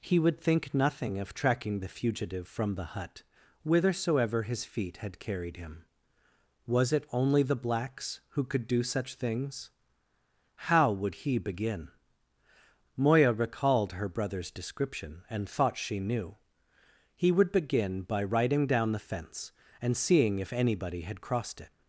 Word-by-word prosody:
He 180 - +3
would 165 -1 +3
think 165 -4 +1
nothing 135 -7 +1
of 100 - -7
tracking 120 -6 0
the 95 - -7
fugitive 95 -4 -4
from 100 +1 -3
the 95 -4 -8
hut - - -9 0.4
whithersoever 165 - +3
his 115 +1 -4
feet 95 -8 -6
had 95 -4 -9
carried 90 -5 -6
him; 85 -1 -13 0.8
was 125 +2 +2
it 150 -1 +2
only 135 +3 +4
the 140 0 0
blacks 120 +2 -4
who 140 -2 -2
could 125 -2 -2
do 120 +1 +2
such 130 +1 -3
things? 135 +2 -4 0.8
How 165 -4 +5
would 100 -3 -2
he 135 -4 -1
begin? 105 -4 -4 1.1
Moya 145 -1 +7
recalled 115 -2 +1
her 100 +3 -4
brother's 95 -2 -4
description, 90 - -7
and 100 -3 -5
thought - - +1
she 105 - -3
knew. 105 -2 -3 0.8
He 180 0 +3
would 195 0 +5
begin 110 - +1
by 100 +2 -2
riding 120 +7 +2
down 115 -5 +2
the 105 - -3
fence, - - -8 0.3
and 125 0 0
seeing 115 - +4
if 95 +2 -6
anybody 100 -8 -1
had 100 +6 -9
crossed 120 -3 -4
it. - - -16
120 Hz, 150 wpm, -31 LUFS, 100-140 Hz, 1.1 s, Moya